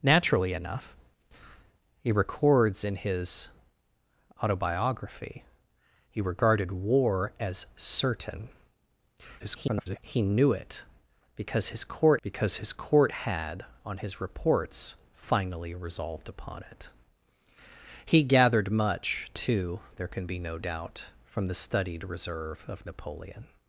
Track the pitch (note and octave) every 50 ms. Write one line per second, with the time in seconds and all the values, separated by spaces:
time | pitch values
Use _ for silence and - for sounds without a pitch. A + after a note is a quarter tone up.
0 | - C3+ D3+ F3 - - - G2 F#2 F#2 F2+ F2+ - - - - - - - -
1 | _ _ _ _ _ _ - - - - - - _ _ _ _ _ _ _ _
2 | _ B2+ G#2+ G#2 G2 - - - D3 D3 C#3+ B2+ A2+ G#2+ F#2+ - - G#2 G2 F#2
3 | - G#2 F#2 F2+ F2+ - - - - - - - _ _ _ _ _ _ _ _
4 | _ _ _ _ _ _ - - - G#2+ G2+ F#2+ F#2+ F2 E2+ F2+ A2 B2+ C3 -
5 | G#2 - - - - - - - - _ _ _ _ _ _ _ _ _ _ _
6 | _ _ _ A2+ G2 F#2 F2 - A#2+ A2+ A2 G#2 F#2+ F2+ F#2+ F2+ F#2+ G#2 B2 C#3
7 | C3 A#2 G2 F#2 F#2+ A2 - - A#2 F#2+ F2+ - - - - - - - - -
8 | - C3 A#2 - - - - - A2+ - - _ _ _ _ _ _ _ _ _
9 | _ _ _ _ - - - - - G2+ - - - - A2+ G#2 - F#2+ G2 -
10 | - - - B2 G#2 G2 G2+ A2 C#3 C#3 G#2 - - - - - - - - _
11 | _ _ _ _ _ _ _ - G#2 - - A#2 - - - - - - - -
12 | - D#3 D3 - - G2 - - A2+ G2+ - - G#2 - - - - - D3 D3
13 | C#3 A2+ - - - A#2+ F#2 E2 D#2+ D#2+ E2 F#2+ - - - - _ G2+ G2 F2+
14 | - G2+ - - F#2+ F#2 - - - D#3+ C#3+ F#2+ D#2+ - - - - - - -
15 | _ _ _ - - - B2+ G#2+ F#2+ F#2 F2+ E2+ E2+ E2+ F2 F2 F2+ E2+ - -
16 | D#2 D#2+ D#2+ - - - - - - - - - - - - _ - - _ _
17 | _ _ _ _ _ _ _ _ _ _ _ - - - - - - - - -
18 | - - - D#3+ D3 B2+ C3 B2+ B2 B2 A#2 A2 G2 G2 G#2+ A2 G#2+ G#2 F2 -
19 | - - - - - - - - - - A#2+ G2+ F2+ F2 F2 G2+ - - - -
20 | F2+ E2+ - - F#2 F2+ F#2 F2+ F2 E2+ E2 E2 E2 F2 E2 E2 E2 - - -
21 | - - - - _ _ - A2 G2 F2+ F2 - - - - G2+ F#2 F2+ E2+ E2
22 | - F2+ F2+ E2+ - F2 E2+ D#2+ D#2+ D#2 D#2 - - - G2 - - F2 E2 -
23 | - F2 D2+ D#2 E2 - - A2 A#2+ - _ _ _